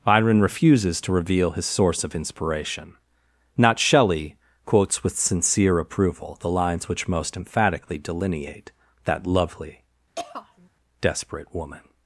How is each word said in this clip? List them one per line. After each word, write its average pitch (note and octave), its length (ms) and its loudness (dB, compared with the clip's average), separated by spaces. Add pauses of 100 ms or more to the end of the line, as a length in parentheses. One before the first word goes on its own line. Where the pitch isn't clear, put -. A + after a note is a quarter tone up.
Byron A2 380 4
refuses G2+ 600 2
to - 100 -4
reveal F2+ 400 2
his - 160 -6
source F2+ 360 0
of D#2+ 120 -10
inspiration: D#2+ 800 -8 (600)
not A#2 220 4
Shelley F2 580 2 (300)
quotes - 380 2
with F#2+ 120 -2
sincere F#2 600 2
approval E2+ 640 -2
the E2+ 80 -4
lines F2 400 -2
which - 180 -6
most E2+ 300 -4
emphatically F2+ 640 -2
delineate E2+ 720 -6 (340)
that E2 220 -2
lovely, F2 580 -2 (1160)
desperate - 520 -4
woman. D2 280 -10 (240)